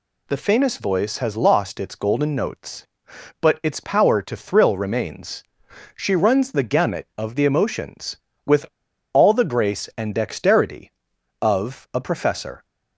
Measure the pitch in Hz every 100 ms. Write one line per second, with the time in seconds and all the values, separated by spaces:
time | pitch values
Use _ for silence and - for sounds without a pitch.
0 | _ _ _ 139 - 226 269 - 101 95
1 | 104 - 120 104 165 131 98 - 95 -
2 | 101 117 151 139 87 - - - _ _
3 | _ - - _ 160 - 156 - - 202
4 | 185 107 - 107 - 202 156 95 98 120
5 | 90 71 - - _ _ _ - - -
6 | - 185 202 269 254 143 113 143 156 85
7 | - - 110 123 143 139 220 - 78 -
8 | - - _ _ - 143 - _ _ _
9 | _ 139 180 220 185 120 104 101 - -
10 | 110 101 107 - 185 214 104 71 - _
11 | _ _ _ _ 110 98 113 131 _ -
12 | - 165 117 95 - 64 _ _ _